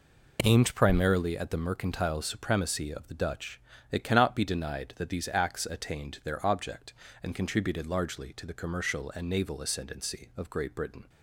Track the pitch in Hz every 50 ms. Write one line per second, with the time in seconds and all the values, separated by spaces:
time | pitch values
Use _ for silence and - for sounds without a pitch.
0 | _ _ _ - - - _ - - 110 113 117 123 - - - - 98 90 90
1 | 92 95 95 92 85 85 85 - 90 87 - 82 82 87 - - - 92 82 -
2 | 92 82 78 78 - - - - - - 113 101 87 - - - 78 73 73 -
3 | - - - - 92 78 71 - - - - - - - - - - - - 101
4 | - - 113 117 127 123 - - 101 92 90 87 80 76 71 69 65 - - -
5 | 87 80 95 85 - - - 95 90 85 - - - - - - - - 82 73
6 | 73 71 65 - _ 78 76 - - 98 104 95 - - 58 - - - - -
7 | - - - - - 95 90 - 92 85 - 110 98 92 80 82 78 78 90 92
8 | 90 82 - - 69 - - - - 85 82 - - 85 87 90 85 - - 76
9 | 69 - - 85 87 85 92 98 95 - 73 69 71 - - - 78 - - -
10 | - - - - - - - - 85 - - 85 71 65 - - 78 67 - -
11 | - - _ _